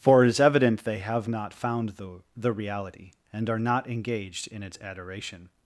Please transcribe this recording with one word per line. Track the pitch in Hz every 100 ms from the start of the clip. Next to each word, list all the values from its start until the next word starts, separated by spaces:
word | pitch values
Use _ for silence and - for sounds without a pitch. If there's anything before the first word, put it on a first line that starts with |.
For | 139 131
it | 123
is | 113
evident | 143 143 127 110
they | 113 104
have | 101 117 107
not | 113 104
found | - 120 117 113 90
the | 95 90 _
the | - 120
reality | 104 104 101 95 - 92 _ _
and | 107 110
are | 113
not | 117 123 127
engaged | 117 110 113 95 87 -
in | 107
its | 98 -
adoration. | 101 92 90 95 - 90 90 _